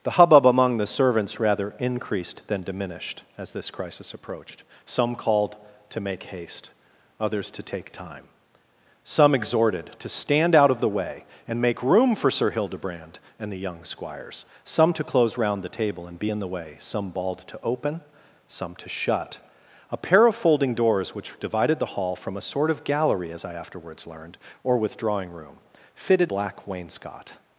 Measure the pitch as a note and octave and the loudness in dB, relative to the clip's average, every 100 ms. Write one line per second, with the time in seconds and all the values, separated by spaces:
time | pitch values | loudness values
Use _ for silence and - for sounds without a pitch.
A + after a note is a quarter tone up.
0 | C3 - E3+ D3+ B2+ B2+ B2+ A#2 G#2 - | 0 6 10 10 10 6 4 2 0 2
1 | C3 A2 G2+ - A2 G2+ G2+ - B2 B2 | 4 4 0 0 2 2 -2 -4 -4 -4
2 | - G2+ F2 - - G2 F#2 F#2+ F#2+ E2+ | -2 -4 -4 -12 -6 -6 -4 -6 -8 -8
3 | - - - - F#2 G#2 - - F2+ - | -12 -12 -16 -14 -10 -8 -10 -8 -10 -10
4 | F2+ F#2 - F2 D2 - - - - - | -14 -14 -12 -12 -12 -20 -20 -20 -6 0
5 | A#2+ A#2+ - G#2+ G#2 - - - _ A2 | 0 0 2 2 0 -4 -20 -20 _ -6
6 | G2 F#2 - F#2 E2+ - - _ _ _ | -6 -6 -8 -12 -10 -14 -16 _ _ _
7 | _ _ A2 G#2 F#2+ - - G2 - - | _ _ -2 -2 -6 -10 -8 -8 -8 -14
8 | F2+ C#2 - _ _ _ _ _ _ _ | -14 -14 -20 _ _ _ _ _ _ _
9 | - - D3 C3+ G#2+ A#2 A2+ F2+ - - | -4 4 6 6 0 2 2 0 -8 -12
10 | G#2+ - - D3 E3+ D#3+ C#3+ A#2+ A#2 G2+ | -8 -8 0 2 6 6 6 4 0 0
11 | D#2+ D2 - - - A#2 A#2+ A2+ B2 F3 | -4 -8 -16 -20 -6 0 0 2 4 4
12 | C4 A2 C#3 - A2 A2 G2+ F2+ F#2+ E2+ | 4 2 0 2 0 0 -4 -4 -6 -8
13 | E2 - - _ G#2+ F#2+ F#2+ E2+ D#2+ - | -12 -18 -20 _ -8 -6 -6 -8 -12 -10
14 | E2 D2 - - - - - - D#3+ E3 | -10 -10 -12 -14 -14 -20 -4 4 4 2
15 | D3 C3 A#2 B2+ G#2 G2+ F2 - G#2+ F2 | 0 2 2 2 0 0 -4 -2 -4 -4
16 | F2 E2+ G#2+ G#2+ F#2+ F2+ D#2+ D2+ - G#2+ | -12 -4 -2 -2 -4 -6 -8 -14 -8 -6
17 | G2 F2+ F#2 F#2 - - A#2 B2 D3 E3 | -4 -4 -4 -6 -10 -6 -4 -2 -4 -6
18 | - _ _ _ _ - E2+ F2 - - | -12 _ _ _ _ -8 -8 -10 -12 -4
19 | - G2+ D#2+ - - _ _ - _ - | 0 0 -2 -14 -20 _ _ -20 _ -10
20 | - F#3+ A#3 - E3+ D3 C3+ A#2 A#2 G2+ | 4 6 6 4 2 4 2 2 2 2
21 | F#2 G#2 - - F#2+ A2 B2 - A#2 - | -2 -8 -12 -10 -4 0 0 0 -2 -2
22 | F2+ F2+ - G2 - C#3 D#3 D3 - D3 | -4 -4 -6 -8 -6 -2 0 0 -2 0
23 | D3+ G2 E2+ E2 F2+ E2+ E2 F2+ E2 D#2 | 2 0 -2 -8 -10 -10 -10 -14 -14 -14
24 | F2 D#2+ D#2+ - - - C3 B2 G#2+ - | -14 -14 -16 -18 -20 -6 0 2 2 0
25 | A2 G#2 F2+ E2+ D2 C#2+ _ - - - | -2 -2 -4 -12 -14 -20 _ -20 -20 -18
26 | - F#3 F3 G2 G2+ - - F#2 E2+ - | 2 2 4 0 -4 -6 -8 -8 -8 -12
27 | - - - - _ | -14 -16 -20 -20 _